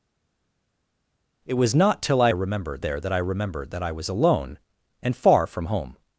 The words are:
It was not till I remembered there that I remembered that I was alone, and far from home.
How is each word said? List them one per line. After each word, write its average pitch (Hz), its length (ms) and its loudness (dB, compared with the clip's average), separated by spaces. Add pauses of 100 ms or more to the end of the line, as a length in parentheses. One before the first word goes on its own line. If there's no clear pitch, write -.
(1400)
It 131 100 -4
was 123 200 2
not 196 280 4
till 131 200 2
I 117 100 4
remembered 92 520 -4
there 73 180 -4
that 92 120 -4
I 92 60 0
remembered 92 520 -4
that 90 120 -6
I 85 100 -4
was 80 160 -8
alone, 98 500 0 (440)
and 127 140 -2
far 123 300 4
from 85 200 -8
home. 82 300 -4 (220)